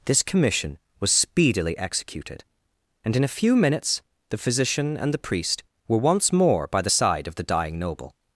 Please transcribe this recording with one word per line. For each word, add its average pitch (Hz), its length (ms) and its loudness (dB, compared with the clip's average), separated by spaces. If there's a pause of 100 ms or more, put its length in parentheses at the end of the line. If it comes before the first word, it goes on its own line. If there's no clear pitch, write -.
This - 180 2
commission 107 540 0 (220)
was 98 120 0
speedily 98 640 2
executed, - 680 -8 (600)
and 113 120 0
in 131 80 2
a 139 40 2
few 226 280 2
minutes - 460 2 (280)
the - 80 -4
physician 135 600 -2
and 143 160 -2
the 147 40 -4
priest - 460 -4 (240)
were 113 100 2
once 160 340 2
more 143 360 4
by 98 140 0
the 87 100 -2
side 80 380 0
of 80 100 -8
the 92 60 -6
dying 82 360 -2
noble. 82 380 -8 (180)